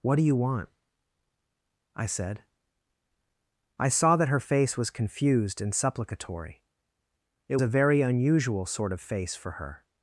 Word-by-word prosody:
"What 130 +4 +2
do 155 - +4
you 150 -3 +4
want?" 125 -6 -2 1.3
I 115 - -4
said. 100 +1 -5 1.4
I 135 - +2
saw 160 +6 +6
that 170 -4 +2
her 145 0 +2
face 135 -1 +1
was 120 -2 -1
confused 115 -2 -1
and 105 0 -4
supplicatory... 105 -10 -4 0.8
It - - 0
a 130 - +3
very 140 +4 +4
unusual 125 -5 +1
sort 100 +1 -4
of 90 - -6
face 90 -2 -6
for - - -11
her. - - -13
125 Hz, 145 wpm, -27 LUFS, 105-140 Hz, 1.4 s, saw